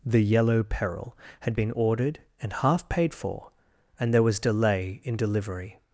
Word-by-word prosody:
"The 115 -3 +4
Yellow 115 +1 +4
Peril" 105 +3 -6 0.3
had 115 - -3
been 110 0 -1
ordered 115 +6 0 0.2
and 110 -7 -6
half 170 - +1
paid 165 -2 +1
for, - - -8 0.5
and 120 -1 0
there 115 -1 +7
was 110 -3 +2
delay 105 -4 +1
in 120 -2 -4
delivery. 105 -3 -4
115 Hz, 160 wpm, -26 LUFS, 105-120 Hz, 0.5 s, there